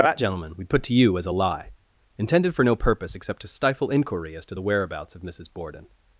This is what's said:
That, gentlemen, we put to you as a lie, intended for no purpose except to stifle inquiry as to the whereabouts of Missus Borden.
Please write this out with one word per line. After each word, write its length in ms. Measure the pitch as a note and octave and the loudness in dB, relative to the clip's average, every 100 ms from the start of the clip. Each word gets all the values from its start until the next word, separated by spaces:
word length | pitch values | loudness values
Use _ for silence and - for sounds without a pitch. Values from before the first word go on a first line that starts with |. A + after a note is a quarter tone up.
That, 160 | D3+ - | 2 2
gentlemen, 360 | A2 F#2 D#2+ E2 | 0 -2 -6 -10
we 80 | |
put 160 | F#2 C#3 | 0 0
to 120 | - | 2
you 240 | A#2+ A#2+ F2+ | 4 4 4
as 80 | F2+ | -2
a 40 | |
lie, 420 | F#2 F#2+ D#2 - - _ _ _ - | 0 0 -2 -10 -20 _ _ _ -6
intended 380 | G#2+ E3+ F3+ | 2 2 2
for 80 | E3 | 4
no 140 | B2 A2+ | 4 4
purpose 400 | B2 G#2+ F2 F2+ | 2 0 -4 -10
except 260 | - - | -8 -8
to 60 | - | -10
stifle 420 | - C3+ C3+ B2+ | 0 0 0 2
inquiry 460 | C#3 C#3+ F#2 D#2+ D#2+ | 2 2 -4 -6 -12
as 100 | - | -10
to 100 | |
the 60 | F#2 | -6
whereabouts 560 | F#2+ G2+ F#2 D#2+ D2+ F2 | 0 0 0 -6 -10 -12
of 80 | |
Missus 240 | F2 - E2+ | -12 -12 -14
Borden. 380 | F2+ D#2+ D2 F2 _ _ | -12 -12 -12 -20 _ _